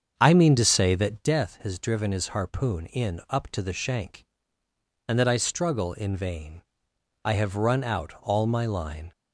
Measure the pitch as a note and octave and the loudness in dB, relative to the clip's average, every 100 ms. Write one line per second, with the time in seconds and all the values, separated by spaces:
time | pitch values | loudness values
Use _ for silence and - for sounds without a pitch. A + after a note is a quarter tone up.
0 | _ _ C3 F3+ E3 C3 A2 - F#2 F#2 | _ _ 8 8 8 6 4 4 2 2
1 | G#2 A2 - D#3 G2 - G#2 F#2 - A2 | 0 -2 -2 -2 -4 -8 -10 -8 -4 -2
2 | G#2 F#2+ - G#2 F#2 - C3+ F2 E2 B2 | -2 -4 -4 -6 -6 -4 -4 -4 -6 -6
3 | A2+ E2+ - C3+ - - F#2+ F2+ - B2 | -4 -6 -6 -6 -4 -6 -6 -6 -6 -6
4 | F#2+ - _ _ _ _ _ _ _ _ | -8 -16 _ _ _ _ _ _ _ _
5 | - A#2 B2 A#2+ - - E3+ B2 F2 - | -2 2 2 2 -2 -2 -2 -2 -4 -4
6 | G2+ F#2+ F#2 E2 D#2 E2+ _ _ _ _ | -4 -4 -4 -6 -12 -18 _ _ _ _
7 | _ _ A2 G#2 G#2+ G2+ A2 C3 B2 G2 | _ _ -2 -2 -2 0 0 0 -2 -6
8 | D#2+ - - G#2 A2+ A#2 A#2 F#2+ D2+ D2+ | -6 -10 -2 0 2 0 -2 -4 -6 -10
9 | E2 _ _ | -12 _ _